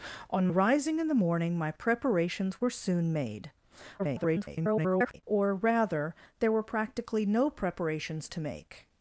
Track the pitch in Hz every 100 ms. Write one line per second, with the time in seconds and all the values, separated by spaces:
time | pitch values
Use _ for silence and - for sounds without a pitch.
0 | - - - 196 185 175 202 294 277 320
1 | 320 277 170 170 170 170 156 - 226 240
2 | 277 185 170 - 190 - 247 - - 175
3 | 165 156 120 104 147 _ _ - - -
4 | 170 123 165 160 - 143 165 214 175 185
5 | 247 - - 208 196 196 226 233 214 156
6 | 156 - - _ 226 220 214 220 214 -
7 | 233 220 208 214 294 - 180 - 165 156
8 | - 156 - - 151 80 - - - _